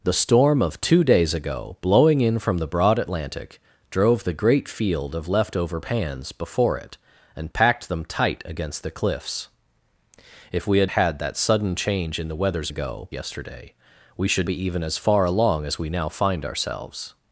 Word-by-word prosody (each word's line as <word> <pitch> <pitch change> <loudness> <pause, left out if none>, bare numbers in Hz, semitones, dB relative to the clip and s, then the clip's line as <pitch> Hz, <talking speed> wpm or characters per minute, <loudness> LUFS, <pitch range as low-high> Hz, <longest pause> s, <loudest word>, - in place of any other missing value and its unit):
The 90 - +1
storm 130 +7 +5
of - - -4
two 175 +1 +5
days 85 - +4
ago 75 -5 -7
blowing 135 - +6
in 115 -1 +2
from 100 -4 -1
the 80 - -2
broad 90 +9 +3
Atlantic 85 - -6 0.3
drove 115 +5 +3
the 90 - -2
great 115 - +2
field 85 -10 -3
of 80 -1 -6
leftover 90 -4 -1
pans 80 - -4
before - - -1
it, - - -15 0.4
and 80 +1 -9
packed 120 +6 +3
them 80 -3 -4
tight - - -1
against - - -7
the - - -6
cliffs. - - -4 1.0
If - - -3
we 100 -1 +4
had 95 -1 +2
had 80 -6 +1
that - - -5
sudden 105 -4 +2
change 90 -4 -2
in 80 - -7
the 80 - -7
weather's 85 -6 -2
ago 75 -4 -7
yesterday, - - -10 0.5
we 95 +2 0
should 95 -2 +1
be 90 - -2
even 90 -3 -3
as 80 0 -2
far 105 -3 +3
along 90 -3 +2
as 75 - -3
we 80 - -5
now 80 -2 -3
find 95 -6 -1
ourselves. 75 - -6
90 Hz, 180 wpm, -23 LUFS, 80-110 Hz, 1.0 s, blowing